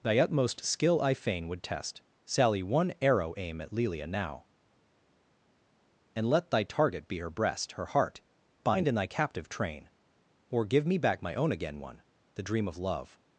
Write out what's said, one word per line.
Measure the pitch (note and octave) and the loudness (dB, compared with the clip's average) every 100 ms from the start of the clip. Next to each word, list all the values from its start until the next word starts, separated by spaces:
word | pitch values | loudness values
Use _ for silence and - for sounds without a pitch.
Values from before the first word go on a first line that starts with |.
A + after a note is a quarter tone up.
Thy | A#2 A2 | 2 2
utmost | D#3+ C#3+ B2 - | 4 2 0 -2
skill | - - D#3 E3+ | -6 2 4 4
I | C#3 | 2
fain | C3+ - F2+ E2 | 0 -2 -2 -4
would | F2 | -6
test; | - D#2 - - _ _ | -6 -6 -6 -14 _ _
sally | - - A#2+ G2+ | -6 2 4 2
One | F#2 C3+ F3+ - | 0 0 0 0
arrow | C#3 A#2 E2 F#2 | 2 4 2 -4
aim | F2 D#2+ | -8 -8
at | D#2 | -6
Lelia | G#2+ A#2 D#2+ D2+ | -2 -2 -2 -4
now, | G2 E2+ C#2 _ _ _ _ _ _ _ _ _ _ _ _ _ _ _ _ _ A2+ | -4 -4 -8 _ _ _ _ _ _ _ _ _ _ _ _ _ _ _ _ _ -2
And | A2+ | 2
let | D#3 E3+ | 2 2
thy | A#2 | 0
target | G#2 - D3+ E2+ D2 | 0 2 2 0 -6
be | F2+ | -6
her | E2+ | -6
breast! | E2+ G#2 - - | 0 0 0 -10
Her | - E2+ | -8 0
heart | C#3+ D#3 - _ _ _ _ | 2 0 -4 _ _ _ _
bind | - C#3+ D#3 | 0 2 2
in | |
thy | A2+ F#2+ | 2 0
captive | - D3+ - D#2+ | -2 -2 -4 -10
train, | - F#2+ D2 - _ _ _ _ _ _ | -6 -6 -6 -18 _ _ _ _ _ _
Or | A#2+ G#2 | -2 2
give | C#3 D3+ | 2 2
me | F#3 | 2
back | B2+ F#2 | 2 0
my | F2+ | -4
own | G2+ D#3 | -2 0
again | F2+ E2 D2 | 0 -4 -6
one | C2+ A#1 _ _ _ - | -12 -14 _ _ _ -10
THE | |
DREAM | G2+ A2 G2+ | -2 -2 -2
OF | E2+ | -4
LOVE. | F#2 D2+ C2 _ _ | -4 -4 -6 _ _